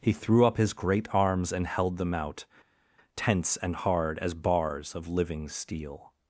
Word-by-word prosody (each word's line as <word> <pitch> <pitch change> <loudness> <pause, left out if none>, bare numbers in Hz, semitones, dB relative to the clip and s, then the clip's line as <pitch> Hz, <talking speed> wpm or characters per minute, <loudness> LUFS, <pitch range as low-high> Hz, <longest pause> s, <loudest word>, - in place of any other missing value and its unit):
He 110 - +3
threw 115 +4 +5
up 115 -1 +3
his 110 -1 +3
great 95 +1 0
arms 95 -3 +2
and 90 -1 -2
held 90 +1 -1
them 90 -2 -2
out, 75 -3 -6 0.7
tense 90 -5 +2
and 90 -2 -4
hard 85 -4 0
as 90 -2 -3
bars 80 -3 -1
of 85 0 -9
living 85 -3 -3
steel. 75 -2 -9
90 Hz, 170 wpm, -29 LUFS, 80-95 Hz, 0.7 s, threw